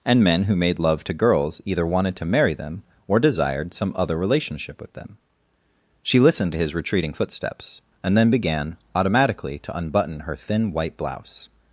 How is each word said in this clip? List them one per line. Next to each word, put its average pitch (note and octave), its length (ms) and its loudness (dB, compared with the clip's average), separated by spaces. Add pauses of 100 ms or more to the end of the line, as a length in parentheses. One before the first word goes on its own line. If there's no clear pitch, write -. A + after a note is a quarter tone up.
And B2 200 4
men F2+ 220 4
who G2 100 2
made F2 240 2
love D#2+ 260 2
to F#2 80 -4
girls D#2+ 500 2
either E2+ 220 0
wanted F#2 320 0
to - 80 -6
marry G2 300 2
them D2+ 280 -10 (240)
or G#2 120 2
desired D#2+ 540 0
some G2 220 -2
other E2 220 0
relationship F#2+ 640 -4
with - 120 -16
them. - 240 -18 (840)
She - 180 2
listened B2 340 4
to E2 40 -4
his D#2+ 180 0
retreating E2 380 -2
footsteps, - 720 -6 (220)
and F#2+ 140 2
then A2+ 140 6
began, D#2+ 460 -2 (180)
automatically F#2+ 640 0
to - 180 -10
unbutton D#2+ 440 -2
her D2 160 -8
thin A2 340 -2
white D#2+ 240 -4
blouse. C2 540 -10 (240)